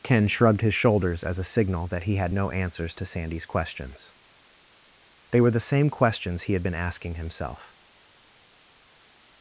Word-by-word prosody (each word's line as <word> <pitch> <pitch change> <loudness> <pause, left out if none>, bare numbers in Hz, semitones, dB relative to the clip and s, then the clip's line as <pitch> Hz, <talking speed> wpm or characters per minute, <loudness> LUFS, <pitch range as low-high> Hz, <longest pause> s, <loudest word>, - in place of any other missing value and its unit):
Ken 110 -5 +4
shrugged 110 +1 +4
his 110 -3 +2
shoulders 95 -7 +2
as 90 - -2
a 95 - -4
signal 95 -4 0
that 90 -1 -6
he 105 0 -1
had 95 -2 -2
no 100 0 -2
answers 90 -3 -4
to 95 - -6
Sandy's 85 -3 -4
questions. 65 +1 -6 1.2
They 120 0 +6
were 120 0 +6
the 115 - +1
same 145 +5 +4
questions 105 -9 0
he 105 - -2
had 90 -2 -1
been 90 0 -3
asking 85 0 -5
himself. 80 0 -8
95 Hz, 160 wpm, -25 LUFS, 85-110 Hz, 1.2 s, They